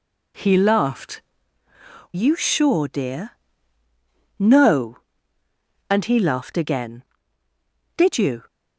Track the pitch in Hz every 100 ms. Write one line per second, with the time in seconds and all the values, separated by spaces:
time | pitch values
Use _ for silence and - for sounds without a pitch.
0 | _ _ _ - 202 190 202 220 139 -
1 | - - _ _ _ _ _ _ - -
2 | - 175 240 330 - - 294 180 143 143
3 | 127 135 233 _ _ _ _ _ _ _
4 | _ _ _ _ 202 277 269 143 117 120
5 | _ _ _ _ _ _ _ _ _ 202
6 | 196 240 175 127 - 175 156 135 117 117
7 | _ _ _ _ _ _ _ _ _ -
8 | 349 - 170 117 - _ _